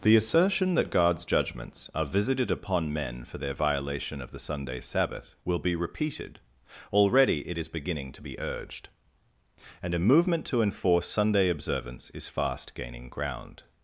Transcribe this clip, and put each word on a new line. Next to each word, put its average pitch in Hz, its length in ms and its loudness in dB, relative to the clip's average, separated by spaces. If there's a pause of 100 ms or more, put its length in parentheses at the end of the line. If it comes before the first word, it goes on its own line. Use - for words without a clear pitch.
The 110 140 8
assertion 180 600 4
that 131 140 2
God's 87 360 2
judgments - 680 -2
are 80 120 0
visited 104 440 0
upon 82 440 0
men 62 320 -4
for - 100 -12
their 69 160 -4
violation 71 720 -2
of - 100 -10
the 69 60 -10
Sunday 67 420 -4
sabbath, 73 640 -4
will 87 140 0
be 87 180 0
repeated; 85 640 -6 (500)
already 101 560 4
it 82 120 -4
is 80 100 -4
beginning 73 460 -6
to - 80 -16
be 71 180 -10
urged. 62 480 -8 (960)
And 87 120 -2
a 87 40 2
movement 160 480 4
to 120 160 0
enforce 90 440 2
Sunday 104 440 2
observance 67 640 -4
is - 160 -4
fast 67 440 -4
gaining 62 360 -8
ground. 58 540 -8 (200)